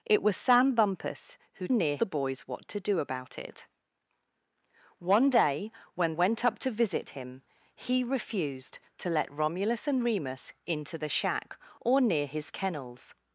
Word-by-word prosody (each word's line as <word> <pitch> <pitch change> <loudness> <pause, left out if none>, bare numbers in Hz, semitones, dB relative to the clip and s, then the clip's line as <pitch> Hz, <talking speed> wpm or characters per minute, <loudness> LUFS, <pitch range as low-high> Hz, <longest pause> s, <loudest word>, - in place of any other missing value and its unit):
It 210 - +4
was 210 -2 +4
Sam 255 +4 +5
Bumpus 220 - 0 0.2
who 185 - -6
near 165 - +3
the 155 -6 0
boys 135 -1 -2
what - - -9
to 205 - -4
do 195 -2 +1
about 130 -3 -4
it. - - -9 1.3
One 205 +10 +5
day, 210 - +3 0.2
when 165 -3 +1
went 185 +9 +2
up 245 - +2
to 260 - +1
visit 225 -5 0
him, 130 -1 -10 0.3
he 255 0 0
refused 190 - -3 0.2
to 180 - -3
let 155 -4 0
Romulus 180 - -1
and 265 -4 +2
Remus 160 - -2
into 160 -1 -3
the 155 -1 -4
shack - - -1 0.2
or 265 +3 +3
near 165 - +3
his 150 +1 -4
kennels. 140 -10 -6
185 Hz, 155 wpm, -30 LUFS, 145-230 Hz, 1.3 s, Sam